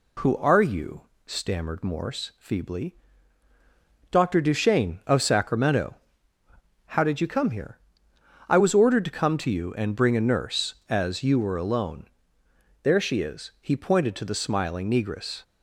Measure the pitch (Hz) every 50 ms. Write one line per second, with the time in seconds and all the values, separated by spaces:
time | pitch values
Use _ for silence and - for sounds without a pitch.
0 | _ _ _ - - 135 - - - 139 165 202 214 143 98 80 73 - - -
1 | _ _ _ _ _ - - - - - 95 85 82 80 82 - - 95 85 78
2 | 87 110 131 - - - _ _ _ - 113 92 80 - 87 87 127 180 _ -
3 | _ _ _ _ _ _ _ _ _ _ _ _ _ _ _ _ _ _ _ _
4 | _ _ - 180 180 175 - 170 147 151 147 - - 226 214 156 107 87 85 -
5 | _ - 139 135 - - 117 104 98 - - 113 127 151 151 117 76 - - _
6 | _ _ _ _ _ _ _ _ _ _ - - _ _ _ _ _ _ - 165
7 | 156 156 151 143 170 165 - 269 285 208 113 101 76 - - _ _ _ _ _
8 | _ _ _ _ _ _ _ _ - - 165 185 196 180 208 202 220 247 247 240
9 | 180 - - - 160 151 160 151 - 131 104 85 85 90 - - 107 104 101 107
10 | 123 123 120 113 110 123 123 87 - - - - - - - _ _ _ 113 101
11 | 90 90 92 - - 135 139 127 107 98 92 85 87 98 117 120 107 80 78 69
12 | - _ _ _ _ _ _ _ _ _ _ _ _ _ _ _ - 135 175 202
13 | 190 - 135 104 80 76 64 - - - _ _ _ - 143 - - - 190 185
14 | 156 117 98 - 110 98 107 - - - 107 98 92 82 85 90 95 104 117 127
15 | 107 101 80 - - - - - - _ _ _